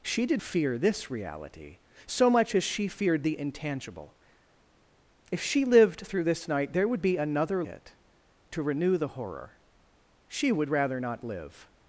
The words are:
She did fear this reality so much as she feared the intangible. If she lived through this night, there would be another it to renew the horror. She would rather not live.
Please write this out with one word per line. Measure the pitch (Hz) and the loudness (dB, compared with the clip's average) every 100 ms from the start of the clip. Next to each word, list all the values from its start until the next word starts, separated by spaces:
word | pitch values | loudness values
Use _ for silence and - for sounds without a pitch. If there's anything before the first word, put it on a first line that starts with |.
She | - - | -4 -2
did | 240 277 | 0 -2
fear | - 175 143 120 | 0 -2 0 2
this | 185 - - | 0 0 -8
reality | 120 90 76 76 82 73 - _ - - | -8 -6 -8 -12 -14 -18 -18 _ -20 -10
so | - 247 | 2 4
much | 240 220 | 4 4
as | 190 | 0
she | - - 202 | -2 -4 -4
feared | - 202 160 | -2 0 2
the | 156 147 | 0 -2
intangible. | 143 - 151 135 117 85 73 _ _ _ _ _ _ _ _ _ _ _ - | -6 -6 -8 -8 -10 -14 -18 _ _ _ _ _ _ _ _ _ _ _ -10
If | 185 | -6
she | - 285 | -2 0
lived | 262 240 214 165 | 8 8 8 4
through | - 196 | -4 0
this | 165 165 - | 0 0 0
night, | 143 143 | -2 0
there | 156 208 | 0 0
would | 240 | 0
be | 185 180 | 0 0
another | 151 147 160 190 139 | 0 0 0 -2 -4
it | - - _ _ _ _ _ _ | -10 -18 _ _ _ _ _ _
to | - | -4
renew | 147 143 180 180 | -2 0 2 2
the | 147 | -2
horror. | 131 104 73 64 - _ _ _ _ _ _ _ | -4 -8 -10 -14 -20 _ _ _ _ _ _ _
She | - 285 | -2 0
would | 175 147 | 2 2
rather | 147 139 131 | 2 0 -2
not | 123 117 | -4 -6
live. | 120 95 73 - - _ | -8 -8 -10 -16 -20 _